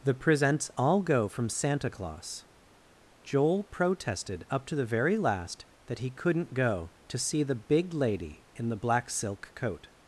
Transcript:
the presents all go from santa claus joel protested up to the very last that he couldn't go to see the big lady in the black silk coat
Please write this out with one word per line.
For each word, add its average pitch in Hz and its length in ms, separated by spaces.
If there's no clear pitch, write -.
the 135 120
presents 143 600
all 170 260
go 135 240
from 117 220
santa 139 420
claus - 540
joel 160 400
protested 117 840
up 131 180
to 156 100
the 135 80
very 120 320
last 101 480
that 123 120
he 127 100
couldn't 160 460
go 107 380
to 127 100
see 151 240
the 135 140
big 165 360
lady 101 640
in 120 140
the 113 80
black 120 340
silk - 440
coat 95 340